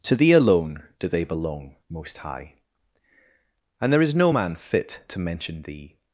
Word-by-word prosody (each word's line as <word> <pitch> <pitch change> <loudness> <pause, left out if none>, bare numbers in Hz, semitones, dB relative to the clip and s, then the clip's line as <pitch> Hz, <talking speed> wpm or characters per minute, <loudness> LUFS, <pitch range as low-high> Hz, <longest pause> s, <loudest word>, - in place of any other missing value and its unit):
To 130 - +2
Thee 155 +5 +6
alone 85 - +4 0.2
do - - -3
they 85 -1 -2
belong, 80 -4 -7
most 80 -2 -8
High, - - -12 1.2
And 125 +4 +1
there 150 - +6
is 155 -1 +2
no 175 -1 +4
man 95 - -1
fit - - -4
to 95 - -5
mention 85 -2 -6
Thee. 75 0 -16
85 Hz, 165 wpm, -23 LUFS, -, 1.2 s, Thee